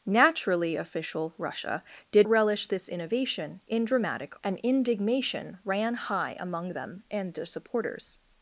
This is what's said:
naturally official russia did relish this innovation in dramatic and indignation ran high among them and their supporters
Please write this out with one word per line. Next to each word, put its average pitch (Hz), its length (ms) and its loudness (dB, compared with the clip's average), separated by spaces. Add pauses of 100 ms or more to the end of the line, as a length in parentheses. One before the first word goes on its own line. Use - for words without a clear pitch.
naturally 196 680 4
official 165 640 -4
russia - 460 -4 (280)
did 208 160 8
relish 214 400 4
this 185 200 -4
innovation 180 800 -4
in 233 160 0
dramatic 214 580 -2
and 196 160 -2
indignation 233 1040 0
ran 214 300 0
high 180 460 -4
among 180 300 -4
them 160 400 -8
and 190 240 -4
their 160 120 -6
supporters - 720 -6 (240)